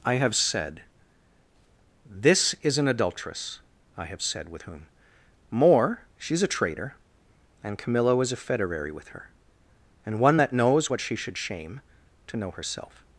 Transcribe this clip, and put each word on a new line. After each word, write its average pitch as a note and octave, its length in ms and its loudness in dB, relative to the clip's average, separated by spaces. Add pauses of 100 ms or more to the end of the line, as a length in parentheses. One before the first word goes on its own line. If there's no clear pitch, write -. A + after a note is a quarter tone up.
I B2 120 0
have B2+ 200 0
said D#2 460 -2 (1200)
This A#2+ 600 2
is C#3+ 160 0
an C#3+ 80 2
adulteress G2+ 720 -4 (340)
I F2 100 -8
have E2+ 160 -10
said D#2+ 280 -6
with E2 140 -12
whom: D#2+ 260 -14 (640)
More, C#3+ 560 6 (100)
she's E3+ 240 -2
a G3 60 2
traitor, - 480 -4 (680)
and G#2 160 -8
Camillo A#2+ 440 2
is B2 100 0
A A#2+ 60 -6
federary F2 540 -4
with - 180 -14
her, - 220 -18 (760)
and G#2+ 140 -4
one C#3+ 180 6
that D3 180 4
knows B2+ 380 4
What B2 100 -2
she - 160 -6
should - 220 -10
shame F2 440 -10 (460)
to - 100 -8
know G2 140 -4
herself. - 540 -12 (140)